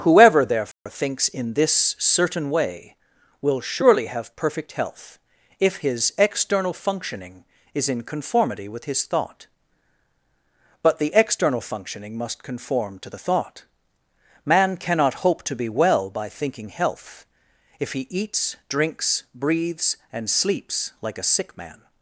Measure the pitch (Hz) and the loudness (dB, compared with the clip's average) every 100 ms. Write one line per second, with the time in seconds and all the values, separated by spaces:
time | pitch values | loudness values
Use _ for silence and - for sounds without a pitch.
0 | 170 170 226 156 120 113 104 - 107 - | 8 10 10 8 2 0 -2 -10 -18 -4
1 | 139 131 - 127 117 113 151 - - - | -4 -2 -4 -2 -2 0 2 2 0 0
2 | - - 175 175 143 160 117 87 - _ | 0 2 0 0 -2 0 -2 -6 -16 _
3 | _ _ _ _ 143 131 - - 254 143 | _ _ _ _ -2 -2 -4 4 6 6
4 | 110 120 110 - 156 160 - - 101 - | 2 -6 -8 -4 -4 -4 -8 -4 -4 -6
5 | - - _ _ _ _ 190 - 143 120 | -20 -20 _ _ _ _ 0 0 -4 0
6 | - - 208 - - 196 185 - - 196 | -2 2 2 2 -2 0 -2 -2 -4 -4
7 | - 104 90 92 _ _ _ 147 131 123 | -8 -10 -12 -18 _ _ _ -4 -2 -4
8 | 113 151 - 240 170 101 101 113 - 135 | -6 -8 -2 0 0 -4 -10 -10 -6 -4
9 | - 165 - - - _ _ _ _ _ | -2 -2 -4 -12 -20 _ _ _ _ _
10 | _ _ _ _ _ _ _ _ 165 - | _ _ _ _ _ _ _ _ 0 2
11 | 151 202 220 - 165 123 - 107 95 104 | 2 2 2 0 0 0 -6 -10 -10 -12
12 | 104 113 117 - - 123 - 127 104 95 | -10 -8 -8 -8 -10 -10 -4 -2 -2 -10
13 | - - - 180 - - _ _ _ _ | -14 -8 -2 -2 -2 -14 _ _ _ _
14 | _ _ _ _ - 175 190 190 - 165 | _ _ _ _ 2 2 2 -2 -2 2
15 | 139 - 185 175 - 120 117 110 175 131 | 2 4 0 0 -4 -6 -4 2 4 4
16 | 98 107 107 - 143 123 107 - 170 - | 0 -8 -8 -6 -8 -6 -14 -4 -4 -4
17 | - - - _ _ _ _ _ 135 135 | -18 -20 -20 _ _ _ _ _ -6 -6
18 | 131 185 214 - - - _ 139 156 - | -6 -6 -4 -4 -6 -8 _ -2 -2 -2
19 | - - _ 123 143 165 170 165 - - | -4 -4 _ -4 0 0 -2 -4 -4 -6
20 | _ 117 110 - 196 165 - - - _ | _ -8 -4 -2 0 -2 -6 -8 -8 _
21 | 110 98 - - - - 85 - _ _ | -8 -6 -2 -2 -4 -12 -18 -18 _ _